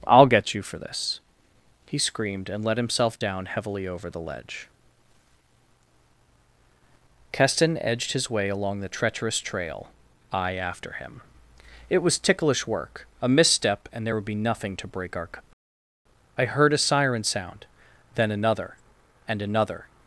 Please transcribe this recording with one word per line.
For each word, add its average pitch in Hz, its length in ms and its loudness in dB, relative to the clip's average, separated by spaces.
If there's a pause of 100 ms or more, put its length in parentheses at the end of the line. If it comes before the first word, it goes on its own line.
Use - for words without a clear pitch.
"I'll 127 180 12
get 117 300 4
you 101 80 -4
for - 160 -12
this!" - 400 -8 (680)
he - 140 -6
screamed, 98 500 -4
and 104 140 -4
let 110 140 2
himself 120 420 0
down 95 300 -4
heavily 101 380 -6
over 90 240 -8
the 82 120 -10
ledge. 69 480 -12 (2500)
Keston 160 500 2
edged 120 320 -4
his 131 160 -4
way 104 180 0
along 101 320 -2
the 98 100 -6
treacherous - 500 -2
trail, 82 520 -8 (400)
I 92 220 0
after 92 400 -8
him. - 280 -14 (680)
It 180 100 4
was 170 180 2
ticklish - 480 2
work. 92 420 -6 (140)
A 123 60 0
misstep, 127 640 4
and 113 160 -6
there 113 80 0
would 104 120 -4
be 104 100 -4
nothing 107 400 -2
to - 100 -12
break 90 300 -8
our. 85 120 -6 (1120)
I 127 60 2
heard 143 280 4
a 147 60 0
siren 135 460 2
sound, 95 420 -6 (480)
then 110 160 2
another; 104 480 0 (480)
and 104 160 -4
another. 104 460 -2 (180)